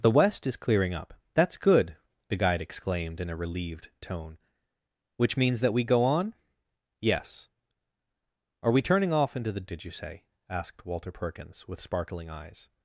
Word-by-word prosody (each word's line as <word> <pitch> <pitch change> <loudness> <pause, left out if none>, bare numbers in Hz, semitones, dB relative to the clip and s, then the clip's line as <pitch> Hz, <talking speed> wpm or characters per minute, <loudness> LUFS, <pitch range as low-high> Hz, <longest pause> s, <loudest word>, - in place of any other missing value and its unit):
The 115 - +7
west 150 - +5
is 130 - -1
clearing 95 -6 +2
up. 80 - -9 0.2
That's - - +4
good," - - +5 0.3
the - - 0
guide 90 -3 +3
exclaimed 85 -3 -5
in 90 -1 -4
a 85 - -5
relieved 85 -1 -6
tone. 80 -3 -9 0.8
"Which 120 +3 +2
means 125 -2 +3
that 125 +1 +3
we 120 0 +3
go 120 0 +5
on?" 165 - +2 0.7
"Yes." - - -1 1.1
"Are 115 - +4
we 130 +3 +6
turning 185 +2 +3
off 145 -5 +3
into 115 -4 -3
the 100 -2 -8
did 85 -5 -10
you - - -10
say?" - - -11 0.2
asked - - -7
Walter 90 +1 -7
Perkins, - - -9
with - - -9
sparkling 85 -2 -5
eyes. 80 0 -14
100 Hz, 170 wpm, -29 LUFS, 85-125 Hz, 1.1 s, The